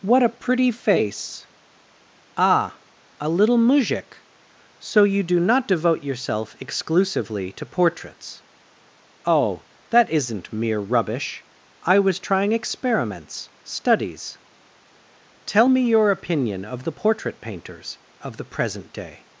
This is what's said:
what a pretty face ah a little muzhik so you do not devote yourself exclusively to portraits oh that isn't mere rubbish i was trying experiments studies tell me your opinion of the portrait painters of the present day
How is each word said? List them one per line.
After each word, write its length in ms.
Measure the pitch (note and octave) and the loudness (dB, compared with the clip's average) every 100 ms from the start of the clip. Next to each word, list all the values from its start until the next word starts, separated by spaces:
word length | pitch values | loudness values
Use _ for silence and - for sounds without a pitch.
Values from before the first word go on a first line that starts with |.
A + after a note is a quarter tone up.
what 220 | G3 B3+ | 4 4
a 60 | A#3+ | 2
pretty 420 | - - B3 B3+ | -2 -2 2 2
face 760 | G#3+ - F3 G#2 - - - - _ _ _ _ _ _ _ _ | 0 2 2 2 -4 -12 -14 -20 _ _ _ _ _ _ _ _
ah 440 | - F#3+ D#3+ G2+ - _ _ _ _ | 0 4 4 0 -10 _ _ _ _
a 100 | D3+ | -2
little 280 | F3 G#3+ A#3+ | 2 4 6
muzhik 680 | A#3 C#4+ F#3+ G#2+ - - _ _ _ _ _ _ | 6 4 2 -4 -6 -20 _ _ _ _ _ _
so 240 | - G#3+ | 0 4
you 180 | G3+ G3 | 4 2
do 180 | E3+ F3 | 0 2
not 280 | F3+ B3+ B3 | 2 0 0
devote 360 | E3+ E3+ E3 | 0 2 0
yourself 520 | C#3+ B2+ - A2 A2 - | -2 -6 -4 -4 -4 -10
exclusively 920 | B2+ - - E3 F#3+ C3 A2 G#2 F#2+ | -8 -8 0 0 2 -2 -4 -6 -6
to 120 | - | -8
portraits 760 | C3 - F3 E3+ D#3+ - - - _ _ _ _ _ _ _ _ | -8 0 0 0 -18 -18 -20 -20 _ _ _ _ _ _ _ _
oh 400 | - D#3+ A2+ F2 _ _ _ | 0 2 2 -2 _ _ _
that 180 | A#3 A3+ | 2 2
isn't 420 | D#3 B2+ G#2+ - | 0 -2 -8 -6
mere 280 | G#2+ A2+ G#2+ | -4 -2 -2
rubbish 680 | G2+ A#2+ G#2 B2+ - - _ _ _ _ | 0 0 0 -6 -6 -12 _ _ _ _
i 160 | - G3 | 2 4
was 200 | F#3+ F3 | 2 -2
trying 320 | - F#3+ G3+ | -2 0 0
experiments 1000 | A3+ - - B3+ G#3+ A2+ F2+ D#2 - - _ | -2 -4 -6 -2 0 -2 -6 -12 -16 -16 _
studies 760 | - - - G#3 G2+ D#2 - - _ _ _ _ _ _ _ _ _ _ - | -14 -6 0 0 0 -8 -16 -18 _ _ _ _ _ _ _ _ _ _ -2
tell 240 | G3+ B3+ | 2 4
me 140 | C4 | 4
your 300 | B3 A3 G#3+ | 4 4 4
opinion 520 | F#3+ - D#3+ A#2+ F#2+ | 0 -2 -2 0 -4
of 200 | G#2 B2+ | -8 -6
the 80 | C#3+ | -8
portrait 500 | - - A3 A#2+ - | -2 -2 0 -4 -8
painters 580 | A#2+ F#2 - E2 - - _ _ | -10 -10 -12 -16 -16 -18 _ _
of 160 | B2+ A2+ | -14 -12
the 80 | |
present 480 | C3 - A#2 G2 F2 | -12 -4 -4 -6 -12
day 340 | - E2+ D#2 _ _ | -12 -12 -16 _ _